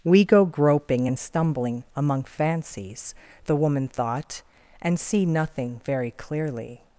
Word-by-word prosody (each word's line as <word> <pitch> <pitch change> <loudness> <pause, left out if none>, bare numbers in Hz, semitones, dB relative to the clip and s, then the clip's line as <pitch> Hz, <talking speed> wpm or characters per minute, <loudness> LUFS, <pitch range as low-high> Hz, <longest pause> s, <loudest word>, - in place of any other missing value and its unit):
We 185 +4 +7
go 200 +1 +7
groping 145 -5 +2
and 130 0 -1
stumbling 125 -7 -2
among 140 -1 0
fancies, 150 -11 -5 0.3
the 155 - +2
woman 145 -3 +1
thought, 125 +3 -5 0.4
and 170 0 +1
see 205 0 0
nothing 155 -8 -2
very 130 -4 -2
clearly. 125 -5 -7
145 Hz, 130 wpm, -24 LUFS, 125-160 Hz, 0.4 s, We